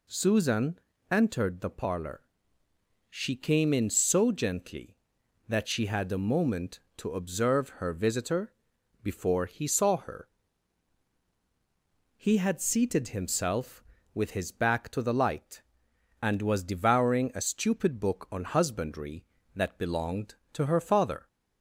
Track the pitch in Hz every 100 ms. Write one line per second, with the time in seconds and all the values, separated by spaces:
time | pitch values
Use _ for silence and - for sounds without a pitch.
0 | _ - 185 214 151 107 139 170 _ _
1 | _ 190 220 - 98 90 92 - 104 87
2 | 76 - _ _ _ _ _ _ _ _
3 | _ - - 127 - 156 156 135 107 -
4 | - 180 240 196 107 90 - 71 58 _
5 | _ _ _ _ - 110 - - 104 104
6 | 95 95 98 151 156 92 90 - _ -
7 | 85 92 87 90 120 139 135 - 90 82
8 | 110 117 120 170 214 _ _ _ _ _
9 | 104 - 92 90 90 - 151 - 202 185
10 | - - - _ _ _ _ _ _ _
11 | _ _ _ _ _ _ _ _ _ _
12 | _ _ 208 214 185 160 - 233 240 151
13 | 120 101 90 - 90 107 - - - -
14 | _ 107 107 101 90 - 117 117 - -
15 | 120 120 120 78 _ - _ _ _ _
16 | _ _ 110 104 104 104 90 92 113 123
17 | 123 123 127 - - - 214 220 185 117
18 | 101 - - 95 90 151 165 101 80 78
19 | 73 80 _ _ _ 95 92 _ 90 85
20 | 82 95 104 - _ - 143 165 - 208
21 | 165 - _ _ _ _